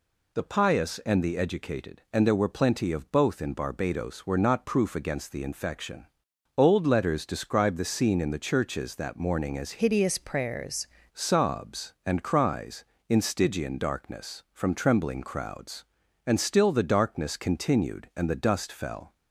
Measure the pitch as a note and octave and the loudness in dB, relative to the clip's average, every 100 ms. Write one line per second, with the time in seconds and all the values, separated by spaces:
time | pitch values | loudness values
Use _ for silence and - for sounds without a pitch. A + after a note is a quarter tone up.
0 | _ _ _ - - - G3+ C3 E2 - | _ _ _ -8 -2 0 2 2 0 -6
1 | - G2+ E2+ E2+ F2+ F2 - C#2+ - - | 0 2 2 0 -2 -4 -6 -8 -8 -20
2 | _ A2+ A2 G2+ G2+ - C3 A2+ F#2 D#2 | _ 2 4 4 2 2 2 2 0 -2
3 | - C#3+ C3+ - D2 C#2 C#2+ B1+ F#2 D2+ | 0 2 2 0 -6 -4 -6 -2 -2 -2
4 | A#1 - - F#2 A2 B2+ - C#3+ G#2 E2+ | -6 -8 -2 2 4 2 0 0 0 -2
5 | D2 C#2+ - D2 C#2 - F2+ D2+ - - | -4 -6 -6 -8 -8 -6 -6 -8 -12 -14
6 | - _ _ _ _ - D3 G#3 D#3 A#2 | -18 _ _ _ _ 4 6 6 4 2
7 | F#2 D#2 - F#2+ - A2 G#2 F2 F2+ - | 2 -2 -4 -8 0 2 2 0 -4 0
8 | A#2+ F2+ D#2 D2+ - C3+ A#2 D#2+ B1+ - | 2 2 0 -4 -2 -2 0 -4 -8 -8
9 | D2+ - F2 E2 D2 C#2 C#2+ - A3 G#3+ | -8 -4 -2 -2 -2 -6 -8 -2 0 2
10 | F#3+ - - C#3+ B2 - - - - _ | 0 -2 -6 -6 -4 -8 -8 -10 -10 _
11 | _ - - E3+ G#2+ A1 - - - _ | _ -8 0 2 2 -2 -10 -12 -14 _
12 | - F2+ - D#3 A#2+ B1+ A1 - _ _ | -2 -2 2 2 2 -2 -10 -16 _ _
13 | _ A2+ - - F#2 F#2 C#2 C2 D2 C#2 | _ 2 2 2 2 2 -4 -4 -4 -4
14 | - A#1 - - _ - F#2+ E2+ C3+ A2+ | -8 -14 -12 -16 _ -4 -2 2 4 4
15 | D#2 C2 B1+ D2 G#1+ G1+ - - _ _ | 2 -6 -8 -8 -8 -10 -14 -16 _ _
16 | _ _ - A2+ - G3+ G#3 C3 E2+ G2+ | _ _ 0 0 4 4 4 2 2 2
17 | A2 - D2+ - - E2+ - C3 D2 G1+ | 2 -2 -6 -4 -2 0 2 2 2 -4
18 | - - E2+ D2 A2+ G2 - - C2+ G#1+ | -12 -4 -2 0 2 0 -4 -10 -8 -10
19 | - _ _ | -14 _ _